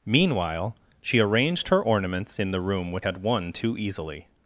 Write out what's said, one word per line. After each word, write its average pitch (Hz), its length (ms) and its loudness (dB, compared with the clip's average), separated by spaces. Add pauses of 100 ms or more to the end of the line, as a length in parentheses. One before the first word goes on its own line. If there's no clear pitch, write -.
Meanwhile 107 680 2 (240)
she - 200 2
arranged 117 480 2
her 185 120 4
ornaments 98 600 0
in 98 100 -2
the 92 120 -2
room 90 300 -2
which 92 140 -6
had 92 240 -4
won 101 280 0
too 113 240 -4
easily. 80 520 -8 (180)